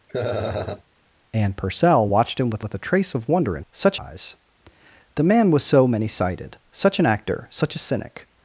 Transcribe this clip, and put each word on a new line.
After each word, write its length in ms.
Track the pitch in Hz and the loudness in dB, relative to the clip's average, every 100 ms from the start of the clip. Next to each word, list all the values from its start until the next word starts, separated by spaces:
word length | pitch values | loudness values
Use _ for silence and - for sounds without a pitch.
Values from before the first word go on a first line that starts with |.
| _ 131 117 113 110 101 101 - _ _ _ _ _ | _ -6 -4 -4 -4 -6 -6 -10 _ _ _ _ _
Anne 200 | 110 98 | -2 0
Purcell 540 | 95 95 - 170 143 | -2 -4 2 4 4
watched 340 | 104 101 120 - | 4 2 2 0
him 100 | 123 | -2
with 140 | 110 | -2
with 140 | 107 | -6
a 60 | - | -8
trace 340 | - 185 190 | -2 0 0
of 160 | 123 110 | -4 0
wonder 260 | 175 131 76 | 0 0 -4
in 100 | - | -8
such 260 | - 196 - | 0 0 0
eyes. 360 | - 80 - - _ _ - _ _ _ _ | -12 -12 -12 -14 _ _ -20 _ _ _ _
The 80 | - | 0
man 280 | 160 233 208 | 2 4 4
was 120 | 147 | 4
so 240 | - 139 131 | 4 4 4
many 200 | 110 110 | 2 -2
sided, 500 | - 92 87 - - _ | -2 -2 -4 -12 -18 _
such 260 | - 196 - | 0 0 4
an 60 | |
actor, 420 | 147 104 - - - | 2 2 -2 -6 -6
such 260 | - 160 | -4 -4
a 40 | 156 | -2
cynic. 480 | - 117 - - - _ | -4 -4 -6 -18 -20 _